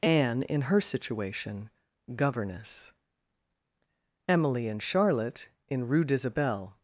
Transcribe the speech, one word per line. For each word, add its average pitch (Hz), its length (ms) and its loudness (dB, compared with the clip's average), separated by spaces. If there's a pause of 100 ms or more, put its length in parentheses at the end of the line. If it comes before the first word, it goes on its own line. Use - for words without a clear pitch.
Anne 139 400 4
in 147 200 -2
her 190 180 2
situation 107 880 -4 (460)
governess. 110 760 -4 (1300)
Emily 139 400 2
and 107 140 -4
Charlotte 143 680 0 (180)
in 127 200 -2
Rue 156 160 4
d'Isabelle. 127 800 -2